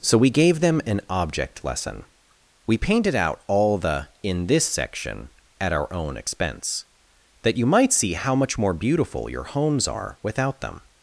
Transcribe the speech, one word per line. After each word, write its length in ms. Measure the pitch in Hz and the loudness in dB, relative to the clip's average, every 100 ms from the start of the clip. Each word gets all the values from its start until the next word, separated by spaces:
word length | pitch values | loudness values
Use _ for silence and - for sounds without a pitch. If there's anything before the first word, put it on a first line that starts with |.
So 140 | - 113 | 4 6
we 140 | 131 | 6
gave 280 | 131 170 165 | 6 4 4
them 220 | 170 160 117 | 2 2 0
an 140 | 101 - | -4 -2
object 520 | 92 82 - 64 - | -2 -2 -4 -6 -6
lesson. 420 | 71 60 - 50 - _ _ _ _ _ - | -6 -6 -8 -12 -18 _ _ _ _ _ -2
We 100 | 113 | 0
painted 400 | - 226 208 127 | 2 2 2 0
out 240 | 80 - - | 0 -2 0
all 300 | 101 107 101 | 2 4 2
the 280 | 85 71 73 _ | 0 -2 -6 _
in 240 | 101 90 87 | -4 -2 2
this 180 | 156 | 0
section 640 | - - 64 - 64 50 - _ _ _ | 0 -4 -6 -8 -10 -10 -14 _ _ _
at 140 | 95 | -2
our 200 | 78 71 | -2 -2
own 240 | 90 78 60 | -4 -6 -6
expense, 680 | - - 85 - - - - _ _ _ _ _ | -8 -4 -4 -4 -8 -8 -10 _ _ _ _ _
that 140 | 117 113 | -2 2
you 100 | 120 | 4
might 260 | 202 262 | 4 4
see 200 | - 101 | 2 0
how 240 | 80 135 131 | -2 0 0
much 200 | 135 - | 0 2
more 160 | 101 | 0
beautiful 560 | 82 107 165 131 64 57 | 0 0 0 0 -4 -6
your 140 | 62 | -8
homes 460 | - 143 156 143 - | -6 -2 0 0 -2
are 300 | 107 101 - | -4 -8 -8
without 380 | 107 117 135 - | -6 -2 -4 -4
them. 220 | - 85 - _ | -10 -12 -20 _